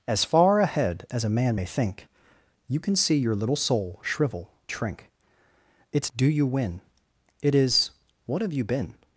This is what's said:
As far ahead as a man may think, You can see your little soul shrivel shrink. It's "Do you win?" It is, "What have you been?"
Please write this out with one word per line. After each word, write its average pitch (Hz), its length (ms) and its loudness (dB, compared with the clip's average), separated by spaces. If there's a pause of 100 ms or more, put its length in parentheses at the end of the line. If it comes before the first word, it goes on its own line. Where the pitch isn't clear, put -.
As 113 160 0
far 185 360 4
ahead 139 520 0
as 117 120 -2
a 110 60 0
man 117 260 0
may 95 100 -2
think, 98 420 -4 (640)
You 143 80 -2
can 196 160 -2
see 160 220 0
your 113 180 2
little 113 220 0
soul 101 460 -2
shrivel 107 480 -4 (200)
shrink. - 400 -8 (800)
It's - 260 -2
"Do 127 100 2
you 147 200 2
win?" 120 340 -2 (640)
It 143 120 2
is, 135 360 4 (360)
"What 151 160 -2
have 185 120 -4
you 131 100 -2
been?" 113 300 -4 (220)